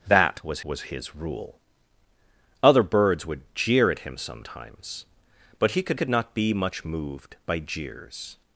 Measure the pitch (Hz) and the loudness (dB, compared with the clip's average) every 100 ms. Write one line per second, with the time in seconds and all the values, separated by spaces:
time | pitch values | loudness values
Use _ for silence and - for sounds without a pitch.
0 | - 98 85 - 80 76 76 71 - 69 | 6 6 6 0 -8 -6 -6 -8 -8 -10
1 | - 73 82 57 - - _ _ _ _ | -10 -10 -8 -6 -10 -16 _ _ _ _
2 | _ _ _ _ _ _ 135 131 98 104 | _ _ _ _ _ _ 6 6 4 4
3 | 101 87 - 71 - - - 127 107 78 | 4 2 -4 -10 -10 -6 0 2 2 0
4 | 69 64 - 58 - - 58 - - - | -8 -12 -12 -12 -14 -14 -16 -16 -14 -14
5 | - _ _ _ - _ 110 180 185 147 | -16 _ _ _ -20 _ 0 0 -2 -2
6 | 127 120 113 - 110 101 92 - 80 80 | 0 0 0 0 2 2 0 -4 -6 -4
7 | 73 69 - - - 85 76 85 69 55 | -6 -8 -14 -14 -4 -4 -4 -8 -8 -12
8 | - - - - _ | -16 -14 -16 -18 _